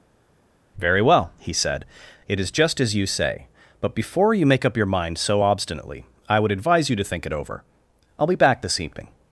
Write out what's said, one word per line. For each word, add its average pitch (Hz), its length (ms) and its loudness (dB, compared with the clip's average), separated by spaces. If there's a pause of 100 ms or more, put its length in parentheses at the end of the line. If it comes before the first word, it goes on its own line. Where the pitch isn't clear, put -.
(760)
"Very 92 240 2
well," 123 380 4
he 85 140 -8
said. 71 320 -4 (420)
"It 101 120 0
is 92 120 -4
just 156 300 0
as 110 140 0
you 98 120 0
say. 62 400 -4 (340)
But - 140 -4
before 190 380 0
you 190 120 2
make 139 200 2
up 120 120 0
your 107 80 2
mind 85 340 -2
so 104 240 2
obstinately 95 640 -2 (240)
I 107 100 2
would 104 140 2
advise 151 360 2
you 127 60 2
to 98 100 -2
think 87 220 -6
it 73 60 -4
over. - 300 -8 (560)
I'll 147 80 2
be 185 100 0
back 139 260 4
this 95 180 -4
evening." - 280 -10 (220)